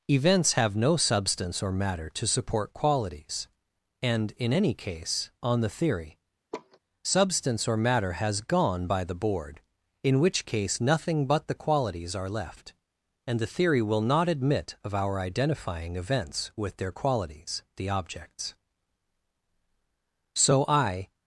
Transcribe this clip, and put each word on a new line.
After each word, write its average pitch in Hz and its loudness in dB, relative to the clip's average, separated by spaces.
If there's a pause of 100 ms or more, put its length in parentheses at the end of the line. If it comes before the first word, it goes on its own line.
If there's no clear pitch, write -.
Events 151 4
have 110 2
no 131 4
substance 98 0
or 98 0
matter 95 -2
to - -4
support 107 -2
qualities, 110 -2 (540)
and 113 0
in 120 0
any 160 2
case, - -6 (120)
on 120 2
the 110 2
theory, 92 -2 (840)
substance 180 2
or 117 2
matter 110 2
has 104 -2
gone 104 0
by 92 0
the 90 -4
board; 90 -4 (420)
in 135 4
which 185 2
case 104 -2
nothing 151 2
but 147 0
the 131 -4
qualities 92 -2
are 95 -4
left, 98 -8 (520)
and 120 -2
the 110 0
theory 165 2
will 107 2
not 147 2
admit 139 0
of 101 -6
our 98 0
identifying 92 -2
events 92 -4
with 101 -4
their 95 -4
qualities, 90 -4 (140)
the 95 -6
objects. - -6 (1800)
So 139 4
I 107 0 (160)